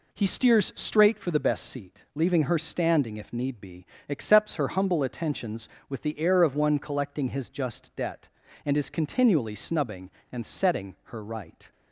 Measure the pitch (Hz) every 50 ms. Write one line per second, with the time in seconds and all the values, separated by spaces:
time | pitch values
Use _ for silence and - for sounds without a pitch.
0 | _ _ _ - 202 185 - - 254 247 233 214 190 - - - - - - 214
1 | 208 208 220 - - 180 160 143 127 127 113 - - - - 127 98 90 _ -
2 | _ _ _ 147 165 180 180 165 143 123 - 156 - - - - 165 165 170 156
3 | 131 113 107 107 104 - - 117 123 135 127 101 98 95 87 90 - _ - -
4 | _ - 147 - - - 214 214 208 - - - 143 127 - 185 196 185 180 151
5 | 139 123 - - - 151 143 - - 107 107 113 - - - - _ _ 139 -
6 | - 151 - 139 156 175 190 185 175 143 127 147 151 151 151 143 - - 143 143
7 | 143 _ _ 151 135 120 95 139 123 - _ - 131 127 - - - - _ -
8 | 127 104 87 _ - _ _ _ _ _ - - _ 147 143 147 143 - - -
9 | 156 - - - 254 233 190 143 113 110 107 - - - 165 160 143 113 101 90
10 | 95 92 _ _ _ _ - 120 110 - - - - 185 165 110 98 98 95 _
11 | _ - - 113 104 104 113 110 90 85 _ _ - - _ _ _ _